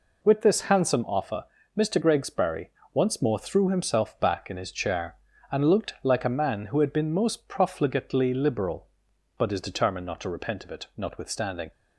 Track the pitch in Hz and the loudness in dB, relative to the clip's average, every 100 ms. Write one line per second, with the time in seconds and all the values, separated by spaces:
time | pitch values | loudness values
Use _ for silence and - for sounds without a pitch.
0 | _ _ 208 208 214 - - 196 165 127 | _ _ 4 6 6 4 2 2 4 0
1 | - 98 - 95 - _ _ - - 175 | 0 -4 -2 -8 -8 _ _ -2 0 2
2 | 160 151 - - 87 82 90 _ _ - | 4 2 0 -2 -2 -2 -10 _ _ 0
3 | 143 - 117 110 - 202 190 185 - 113 | 0 0 0 0 0 0 2 0 0 0
4 | 107 _ 95 85 - 92 92 - 107 87 | -2 _ 0 0 -6 -10 -8 -4 -2 -2
5 | 85 - _ _ _ 139 147 202 - - | -4 -12 _ _ _ 0 4 2 0 -6
6 | 135 123 123 131 151 104 101 139 143 156 | 0 2 0 0 -2 -2 -2 0 2 0
7 | 156 165 226 - _ - 180 - 143 131 | 0 0 0 -4 _ 0 0 2 0 0
8 | - 135 127 127 147 113 92 80 _ _ | -2 0 2 2 0 0 -4 -4 _ _
9 | _ _ _ _ 110 98 98 - 110 90 | _ _ _ _ -2 -2 -4 0 0 0
10 | 90 85 98 85 - 101 85 80 - - | -8 -6 -6 -6 -6 -8 -10 -14 -14 -8
11 | 92 - - - 104 87 80 _ _ | -8 -8 -10 -6 -6 -6 -10 _ _